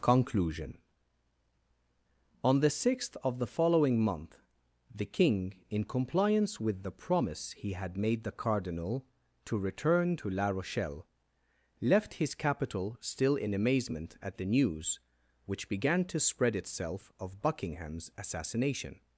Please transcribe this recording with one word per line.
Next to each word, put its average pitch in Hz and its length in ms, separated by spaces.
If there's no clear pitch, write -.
CONCLUSION 92 760
On 131 160
the 147 120
sixth - 460
of 123 200
the 123 80
following 151 560
month 85 380
the 107 140
king, 101 640
in 104 140
compliance 196 760
with 107 220
the 95 80
promise 123 640
he 101 220
had 92 220
made 113 280
the 101 80
cardinal 95 760
to 110 140
return 170 580
to 104 160
La 98 180
Rochelle, 90 560
left 180 320
his - 200
capital 110 680
still 135 340
in 107 180
amazement 98 680
at 95 160
the 95 80
news 95 560
which - 220
began 143 380
to 160 160
spread 120 340
itself 90 640
of 95 220
Buckingham's 82 760
assassination. 113 840